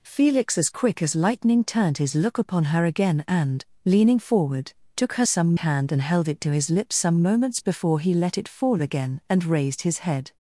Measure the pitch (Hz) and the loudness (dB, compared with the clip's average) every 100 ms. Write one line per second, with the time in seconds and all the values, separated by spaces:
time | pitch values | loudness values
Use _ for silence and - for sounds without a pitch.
0 | - - 294 269 226 - - - 247 - | -8 0 2 2 0 -2 -2 0 -2 0
1 | 156 160 180 247 233 233 220 226 185 139 | -2 0 0 2 2 2 2 0 0 0
2 | 143 151 208 - - 180 151 165 170 156 | 0 0 0 -2 -2 0 0 2 0 0
3 | 196 151 - 185 139 131 - - 185 196 | 0 0 0 -2 0 -4 -8 -6 0 4
4 | 220 247 - 226 143 135 131 _ - - | 4 2 0 0 0 -4 -8 _ -16 -6
5 | 254 - 240 - 170 170 165 143 139 139 | -4 -2 -2 2 2 2 0 0 0 -2
6 | 139 175 156 147 151 147 143 170 240 - | 0 0 0 -4 -2 -2 0 -2 -2 -2
7 | 175 170 175 226 262 240 - 175 175 156 | 0 2 2 2 0 -2 -4 -2 0 0
8 | 175 175 180 196 - - 262 208 143 147 | 2 0 0 -4 -10 -4 0 0 -2 -2
9 | 131 135 _ 185 170 160 139 135 175 - | -4 -6 _ 0 2 0 0 -2 -4 -2
10 | 175 139 135 _ _ | -2 -4 -6 _ _